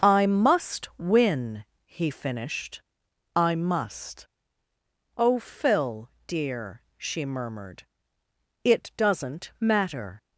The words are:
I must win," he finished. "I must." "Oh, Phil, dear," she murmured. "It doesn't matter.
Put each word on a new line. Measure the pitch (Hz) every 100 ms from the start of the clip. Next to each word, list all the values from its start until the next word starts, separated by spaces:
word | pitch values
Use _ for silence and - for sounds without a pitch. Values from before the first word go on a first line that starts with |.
I | 202 196
must | 202 196 233 349 - - - -
win," | 175 226 233 143 117 107 - _
he | _ - 165
finished. | - 139 123 113 - - - _ _ _ _ _
"I | 170 170
must." | 165 175 175 110 - - - - _ _ _ _ _ _ _ _
"Oh, | - 233 254
Phil, | - - 285 196 135 110 117 _
dear," | - 165 143 123 104 113 _ _
she | - -
murmured. | 139 131 120 110 95 90 _ _ _ _ _ _ _ _
"It | 247 226 -
doesn't | - 214 190 131 147 - _
matter. | 226 214 190 135 101 101 _